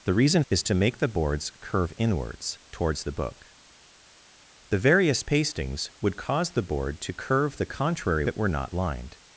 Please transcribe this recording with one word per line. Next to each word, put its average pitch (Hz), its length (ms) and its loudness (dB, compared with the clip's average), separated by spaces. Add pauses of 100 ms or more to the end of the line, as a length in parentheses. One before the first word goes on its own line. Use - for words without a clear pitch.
The 98 120 2
reason 151 360 6
is 92 140 2
to 107 100 2
make 98 240 2
the 151 80 0
boards 78 540 -2
curve 90 360 0
inwards 82 600 -2 (140)
towards 80 320 -2
the 76 80 -4
book. 67 340 -6 (1200)
The 101 80 2
various 147 440 4
pastings 82 680 -2 (100)
would 101 160 0
cause 160 360 -4
the 117 100 0
board 71 400 -4
to 90 100 -8
curve 135 460 -2
the - 80 0
contrary 104 600 0
it - 100 -2
were 107 120 0
not 69 220 -2
lined. 71 460 -4 (200)